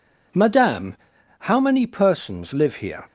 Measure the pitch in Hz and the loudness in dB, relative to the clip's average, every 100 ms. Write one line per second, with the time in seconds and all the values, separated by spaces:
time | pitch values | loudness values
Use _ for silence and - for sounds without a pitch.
0 | _ _ _ 180 220 254 233 107 95 - | _ _ _ 0 2 4 2 0 -8 -14
1 | _ _ _ _ - 240 269 269 233 - | _ _ _ _ -2 0 2 0 -2 2
2 | 196 180 - 90 85 139 151 - 92 78 | 2 2 -6 -10 -6 -2 -2 -2 -10 -10
3 | - | -16